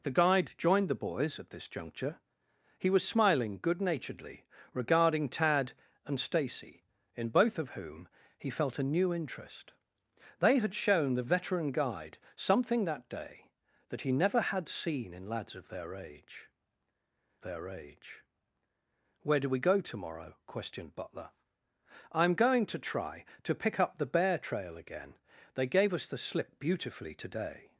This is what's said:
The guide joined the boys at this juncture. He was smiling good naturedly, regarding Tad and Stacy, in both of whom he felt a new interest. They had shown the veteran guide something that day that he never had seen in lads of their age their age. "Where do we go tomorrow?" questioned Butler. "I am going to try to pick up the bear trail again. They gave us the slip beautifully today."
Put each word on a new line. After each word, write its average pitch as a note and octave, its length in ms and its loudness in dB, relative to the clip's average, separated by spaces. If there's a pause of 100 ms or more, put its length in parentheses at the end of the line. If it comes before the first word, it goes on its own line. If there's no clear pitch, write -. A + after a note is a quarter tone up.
The C#3+ 80 -2
guide F3 460 4
joined F#3+ 320 4
the B2+ 140 0
boys A2 360 -2
at - 120 -14
this - 160 -12
juncture. - 500 -6 (640)
He F#3 100 2
was F#3+ 180 4
smiling D3 520 4
good E3+ 200 0
naturedly, D#3+ 680 -4 (280)
regarding D#3 560 4
Tad D3+ 440 2 (320)
and C#3 140 -2
Stacy, - 640 -4 (300)
in A#2 160 -4
both F3+ 300 4
of C#3+ 120 -6
whom E2 380 -10 (300)
he C#3 100 -4
felt C#3 300 -2
a C#3 40 0
new E3+ 300 0
interest. - 600 -10 (680)
They A#3+ 180 6
had G#3 160 0
shown D#3 400 4
the B2 160 0
veteran F3 420 0
guide A#2 460 -2 (180)
something A#3 500 2
that D3+ 240 -6
day D2+ 420 -10 (380)
that A#2+ 120 -8
he C3 100 0
never F#3 300 2
had F#3 260 -4
seen B2 460 -6
in F#2 160 -12
lads A2 240 -6
of F#2 160 -14
their F2 240 -8
age D#2+ 560 -14 (920)
their F2 240 -6
age. D#2 560 -14 (960)
"Where D3 220 2
do C3+ 80 -2
we C3 100 2
go F#3 220 4
tomorrow?" E2 640 -10
questioned F2+ 500 -10
Butler. - 360 -10 (840)
"I D#3+ 100 2
am F3+ 180 4
going B3 260 4
to D#3 120 -6
try E2 460 -6 (180)
to - 180 -2
pick - 200 0
up - 160 0
the C#3 140 -2
bear F3+ 260 2
trail F#2 400 -6
again. D2+ 400 -12 (380)
They C3 100 2
gave F#3+ 260 4
us E3+ 140 -4
the - 180 -6
slip - 340 -4
beautifully A#2+ 560 -4
today." G2 680 -8